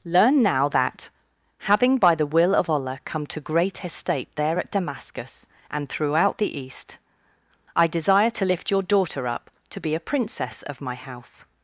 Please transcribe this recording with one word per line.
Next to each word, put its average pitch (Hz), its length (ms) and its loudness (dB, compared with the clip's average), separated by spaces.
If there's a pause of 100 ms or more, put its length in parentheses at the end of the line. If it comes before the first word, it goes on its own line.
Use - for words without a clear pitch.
"Learn 208 380 6
now 147 280 4
that, 131 400 0 (500)
having 247 400 2
by 175 160 6
the 151 100 0
will 165 300 2
of 170 140 2
Allah 135 360 -2
come 151 220 -4
to - 120 -6
great 170 460 -2
estate 156 500 -4
there 156 240 0
at - 120 -6
Damascus 139 760 -6 (240)
and 147 200 -6
throughout 156 500 0
the 190 200 -2
East, - 400 -12 (800)
I 170 100 4
desire 196 440 2
to - 140 -2
lift 185 260 -2
your 196 120 0
daughter 180 440 0
up - 220 -6 (200)
to - 100 -8
be 156 160 -2
a 165 60 -4
princess - 640 -4
of - 180 -10
my 127 140 -6
house. 123 500 -12 (180)